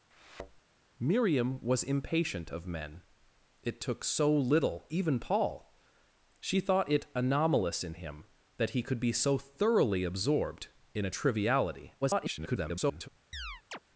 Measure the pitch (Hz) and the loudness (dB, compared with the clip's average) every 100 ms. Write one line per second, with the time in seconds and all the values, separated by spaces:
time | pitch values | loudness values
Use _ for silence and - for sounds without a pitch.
0 | _ - - - - - _ _ _ _ | _ -20 -20 -16 -16 -16 _ _ _ _
1 | 120 226 220 139 123 131 117 127 117 139 | 2 4 4 2 2 -2 0 0 2 -2
2 | - 165 165 95 80 85 87 82 76 85 | 0 0 0 -4 -6 -8 -6 -6 -6 -12
3 | _ _ _ _ _ _ 123 - - 120 | _ _ _ _ _ _ -8 -4 -6 -4
4 | - - 151 151 127 156 113 85 - 165 | -4 0 2 4 4 4 2 -2 -4 -2
5 | 170 127 - 208 131 76 - _ _ _ | 0 0 0 0 0 -4 -16 _ _ _
6 | _ _ _ _ - 190 190 190 - 147 | _ _ _ _ -2 -2 2 2 4 0
7 | - 127 127 139 160 139 90 - 87 80 | 0 -2 0 2 4 4 2 -2 -6 -6
8 | 85 73 - _ _ - 113 127 117 123 | -10 -10 -16 _ _ -4 -2 0 -2 -2
9 | 120 113 143 139 - - 214 226 127 95 | 0 0 2 0 -2 0 2 4 4 2
10 | 87 95 110 147 80 - - - _ 107 | 0 -2 0 0 0 -6 -16 -18 _ -4
11 | 101 - 143 107 104 135 95 73 76 _ | -4 0 0 2 2 2 0 -4 -14 _
12 | 135 202 - - 80 120 78 87 143 139 | 0 0 -2 -6 -4 -2 -2 0 -2 -2
13 | - _ _ - 1077 1017 _ - _ | -14 _ _ -12 -12 -14 _ -14 _